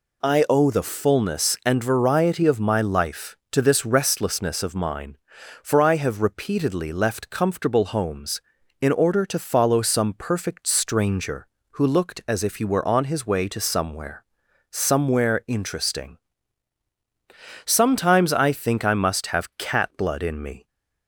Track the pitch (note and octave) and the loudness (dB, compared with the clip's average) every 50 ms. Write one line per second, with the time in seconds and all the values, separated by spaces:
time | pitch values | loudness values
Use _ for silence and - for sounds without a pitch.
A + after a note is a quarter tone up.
0 | _ _ _ _ - C3+ C#3+ D3+ D3+ - C3 C#3 D3 C#3+ A2+ G2+ E2+ - - - | _ _ _ _ 0 2 4 4 4 4 4 4 4 4 2 0 -2 -2 -10 0
1 | - C#3+ C#3 C3 A2 F2+ D2+ D#2+ - - - - _ B2 B2+ B2+ A2 B2 C3 B2+ | 2 2 4 4 2 0 -2 -2 -2 -2 -2 -2 _ 0 0 0 0 0 0 2
2 | A#2+ B2+ C#3 D#3 E3 E3+ E3 - E3+ D#3 C3+ A2 G#2+ G#2+ A2 A2 A2 G2+ F#2+ F#2 | 4 4 4 4 2 2 0 2 2 2 2 2 0 2 2 2 2 2 2 0
3 | F2 D#2 - - - - - _ _ _ - C#3 A#2+ C3+ C#3 - - A2+ A#2 C3+ | 0 0 -4 -12 -14 -16 -18 _ _ _ -2 2 4 4 2 2 0 0 0 0
4 | C#3 - - - G#2+ F2+ - - G2+ E2 D#2 - - F2 E2 F#2 F2+ D#2+ D2 C#2+ | 2 0 -2 -2 -2 -4 -2 -4 -4 -4 -4 -4 -6 -4 -4 -4 -4 -4 -4 -8
5 | C#2+ C#2 C#2 _ _ _ - - - - - - _ - D3 D3 D3+ D#3 E3 D#3 | -10 -14 -16 _ _ _ -20 -20 -20 -20 -20 -20 _ 2 2 4 4 4 2 2
6 | C#3+ - G#2+ G2+ G#2+ G2+ _ - - - G3+ G3+ E3 A#2+ - F2 D#2+ D#2 D#2 F2 | 0 -2 0 0 0 0 _ -4 -6 -4 -4 -2 -2 -2 -4 -4 -6 -4 -2 0
7 | G#2+ A2+ - - - _ - - F3+ F#3+ F3+ - - C#3 A#2 A#2 G#2 - - A2 | 0 0 -2 -4 -14 _ -4 -2 -2 -2 -2 -2 -4 0 2 2 0 2 -2 -2
8 | F#2+ D#2+ D2 C#2+ C#2+ - - - _ _ _ _ _ _ _ _ C3+ C#3 C#3+ - | -2 -4 -6 -10 -8 -8 -10 -10 _ _ _ _ _ _ _ _ 0 0 2 2
9 | D#3+ E3+ F3 G3+ G3 _ - E3 - - - B2+ A#2+ A#2 A#2 A#2 A2 - - A#2 | 2 2 2 0 -2 _ -4 -6 -4 0 2 4 4 4 4 2 2 0 0 0
10 | G#2+ G#2+ G2+ _ - - F3 F3 - F3 E3+ - _ - - - - - A2+ A2 | 0 -2 -4 _ -4 -4 -4 -4 -4 -8 -10 -6 _ -2 -2 -2 -2 0 0 0
11 | G#2 G2+ G2 F#2+ - - D2 C2 - _ _ _ _ _ _ - C#3+ C3+ C3+ F3 | 2 2 0 -2 -4 -6 -10 -10 -12 _ _ _ _ _ _ 0 0 2 2 0
12 | F3+ - - - _ - A2+ F#2 G#2 G2+ - - A2 G2 G2 F#2+ - F#2 A2+ B2+ | 0 -2 -10 -12 _ -4 -2 0 -2 -4 -2 -4 -2 0 0 0 2 2 0 0
13 | C#3 C3+ E3 D3+ B2 G#2 G2+ F#2 F#2 G2 - G#2+ - - - F#2 E2 E2 D2 D#2 | 0 -2 -6 -6 -2 -2 0 0 0 -4 -4 -6 -6 -2 -2 -2 -4 -4 -8 -10
14 | D#2 C#2+ D2 - _ _ _ _ _ _ _ _ _ _ - - - - C3+ C#3 | -12 -12 -14 -16 _ _ _ _ _ _ _ _ _ _ -8 -6 0 0 2 2
15 | D3 C3+ B2+ B2 A#2+ A#2 A2+ - _ - B2 G#2+ F#2 - - D#2 - - - D2 | 2 2 2 2 2 0 0 -2 _ -4 -6 -6 -4 -6 -8 -6 -6 -4 -6 -6
16 | C2 C2 B1 _ _ _ _ _ _ _ _ _ _ _ _ _ _ _ _ _ | -12 -12 -18 _ _ _ _ _ _ _ _ _ _ _ _ _ _ _ _ _
17 | _ _ _ _ _ _ - - - - - - - - - - A3+ B3+ C4+ - | _ _ _ _ _ _ -20 -20 -20 -20 -20 -14 -6 0 2 4 4 4 4 2
18 | E3+ F3 F3+ F#3 F3+ D3+ D3+ - C3+ C#3+ C#3 - - A#2 A#2 A2 - G#2 G#2+ G#2 | 4 6 6 6 6 4 2 2 2 2 0 0 0 0 0 2 2 0 2 2
19 | F#2+ F#2 F#2 - - - - E2 - - _ - - - - A#2+ G2+ - _ - | 2 0 0 -2 -6 -2 -4 -4 -4 -4 _ -12 -8 -2 -2 -2 -2 -2 _ -4
20 | G2 F2 D2 C#2+ F2 E2 D#2 D2+ D2 C#2 B1+ B1+ _ _ _ _ _ _ _ _ | -4 -2 -2 -2 -4 -6 -6 -6 -8 -10 -12 -14 _ _ _ _ _ _ _ _
21 | _ | _